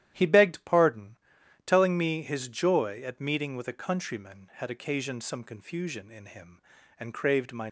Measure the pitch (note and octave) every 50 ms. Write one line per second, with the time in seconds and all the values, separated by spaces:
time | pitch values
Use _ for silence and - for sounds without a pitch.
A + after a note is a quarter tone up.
0 | _ _ _ - F#3 D#3+ D#3+ G3+ G#3 F#3 D#3 - _ - - E3+ E3 D#3 A#2+ A2
1 | G2+ G#2+ A2+ _ _ _ _ _ _ _ _ _ _ - F#3 F#3 F#3+ F#3 F3+ F3
2 | E3+ D#3+ D#3+ D#3+ D3+ - D3 C3+ B2+ B2 A2 - E3 F3+ F#3 D#3+ A#2 G2+ G2+ A#2
3 | C3+ C3 B2 _ C#3 C#3+ D3 D3 D3 C#3+ C3+ B2 A#2+ - A#2+ - - - F#3 F#3
4 | - - B2+ G#2 G2 F#2+ G2+ G2 F#2+ _ - - B2+ A#2+ B2 - - D#3 C#3+ C#3
5 | B2+ C#3 B2+ A#2 - - D3 B2 A#2 - A2+ G#2 _ - E3+ E3+ F3+ E3+ C#3 G#2+
6 | F#2+ G#2+ A2+ A2 G2 - - G#2 F2 F2 F2 _ _ _ - _ _ _ _ _
7 | A#2+ A#2 A#2 - - C#3+ C#3 C3+ B2 A#2+ B2 A#2 A2+ A2